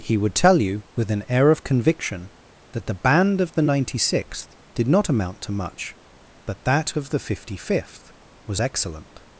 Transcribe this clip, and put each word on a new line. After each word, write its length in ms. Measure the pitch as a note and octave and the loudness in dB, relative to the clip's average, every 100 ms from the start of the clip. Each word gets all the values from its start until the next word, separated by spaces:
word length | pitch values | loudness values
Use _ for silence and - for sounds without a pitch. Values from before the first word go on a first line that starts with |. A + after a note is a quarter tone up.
He 160 | - A2 | 0 0
would 180 | G#2 | 0
tell 280 | - F#3 F3 | 4 6 6
you 240 | G2 G#2 - | 2 -2 -6
with 160 | - G#2 | -4 -2
an 140 | G#2 - | -2 0
air 240 | B2 C#3+ | 4 4
of 140 | D#3 | 4
conviction 640 | - B2+ A2+ E3 - F2+ F#2 - - - - | 2 2 2 0 -6 -10 -12 -20 -20 -20 -12
that 160 | A#2 - | -8 -6
the 80 | |
band 460 | G2 B2+ D#3 G3 F#3+ | 0 2 4 4 2
of 120 | F3 | 0
the 80 | - | 0
Ninety 360 | D3+ C#3+ C3 A#2+ | 2 0 -2 -2
sixth 580 | - C3 - - - - - | -2 -2 -4 -14 -16 -20 -12
did 140 | - A#2 | -4 2
not 220 | E3+ - | 2 2
amount 320 | B2 F2+ - | 0 0 -6
to 80 | - | -8
much, 460 | G2+ F2+ - - - - - - - | -6 -6 -10 -16 -16 -20 -20 -20 -14
but 180 | - G2 | -10 -4
that 320 | - C#3+ - | 0 0 0
of 140 | D3+ C#3 | -6 -4
the 100 | C#3+ | -4
Fifty 380 | - G2+ - F#2+ | -2 -8 -6 -12
fifth 580 | - G3 - - - - - - - | -2 -4 -4 -20 -20 -20 -20 -18 -8
was 160 | F#2+ | -4
excellent. 600 | B2+ - F#2+ D#2 C#2 - - | -4 -4 -8 -10 -18 -20 -20